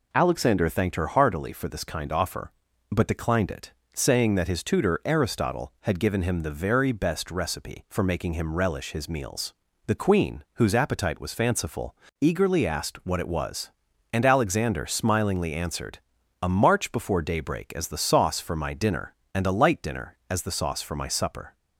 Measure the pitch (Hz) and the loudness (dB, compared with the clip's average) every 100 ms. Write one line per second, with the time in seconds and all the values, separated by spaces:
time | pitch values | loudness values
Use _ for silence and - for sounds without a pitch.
0 | _ - 175 170 131 95 82 - 92 - | _ 2 4 4 4 4 2 2 -2 0
1 | 80 135 139 80 69 - 123 - - 85 | 0 4 4 2 -8 -8 -8 -8 -8 -6
2 | 71 80 90 - - _ _ _ _ 104 | -2 0 0 -4 -12 _ _ _ _ 0
3 | 107 - - 117 95 - - _ _ - | 0 0 2 2 2 -4 -14 _ _ -2
4 | - 123 113 98 90 85 - 190 104 82 | 2 4 4 2 0 -2 0 2 2 0
5 | - 160 123 - 62 64 62 _ - 87 | 0 0 0 -2 -4 -4 -10 _ -2 2
6 | 107 101 90 87 78 73 95 123 135 110 | 2 2 0 -2 -4 -4 0 2 0 0
7 | 92 78 - 87 82 - - - _ - | -2 -2 -6 -6 -4 -6 -10 -16 _ 0
8 | 95 87 90 82 80 80 92 71 - 80 | 0 0 -2 -4 -2 0 0 -2 -8 -8
9 | 73 78 60 50 - _ _ _ - 107 | -6 -6 -6 -8 -10 _ _ _ -4 0
10 | - 202 85 62 - - 113 113 147 - | 4 4 4 -4 -16 2 4 4 0 0
11 | 90 71 71 - 117 110 80 - 58 _ | -2 -2 -8 -2 0 0 -4 -6 -10 _
12 | - _ 151 170 196 185 98 76 - - | -20 _ 2 4 2 4 2 0 -6 -8
13 | 92 90 - 82 57 - - _ _ _ | -4 -2 0 -2 -2 -6 -12 _ _ _
14 | _ 117 131 135 107 104 117 80 60 - | _ 2 4 4 4 0 0 -2 -4 -2
15 | 110 107 104 90 85 76 87 - 52 - | 2 2 2 0 -2 -2 -4 -6 -10 -12
16 | _ _ _ _ 92 92 143 196 - 123 | _ _ _ _ 0 4 6 4 0 -6
17 | - 92 78 82 71 60 50 - 80 78 | 0 0 0 -4 -4 -8 -8 -10 -8 -4
18 | - 151 87 - - 82 71 73 107 73 | 2 2 2 -2 -4 -4 -4 -2 -2 -2
19 | 50 _ _ 95 92 95 156 156 78 65 | -6 _ _ -2 0 4 2 2 -6 -8
20 | 55 _ _ 90 - - 73 69 - 76 | -12 _ _ -6 -4 -4 -4 -4 -6 -6
21 | 69 - 92 - 50 _ _ | -4 -2 -4 -6 -16 _ _